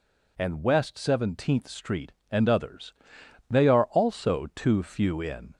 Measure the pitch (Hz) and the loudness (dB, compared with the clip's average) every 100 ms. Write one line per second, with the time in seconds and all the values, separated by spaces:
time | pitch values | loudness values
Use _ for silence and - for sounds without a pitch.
0 | _ _ _ - 92 80 98 151 139 - | _ _ _ -6 -4 -2 2 2 0 -6
1 | - 131 110 85 - 131 - - - 92 | -2 0 0 -4 0 -2 -2 -16 -6 -6
2 | 69 _ _ 104 113 113 - - - _ | -6 _ _ 0 2 2 -2 -16 -20 _
3 | _ - - - _ 123 143 120 110 - | _ -20 -20 -20 _ 2 4 4 4 0
4 | 233 - - 78 76 - 131 104 90 - | 0 -2 -4 -4 -6 -4 0 0 -2 -2
5 | 98 80 82 65 65 | -2 -2 -6 -8 -14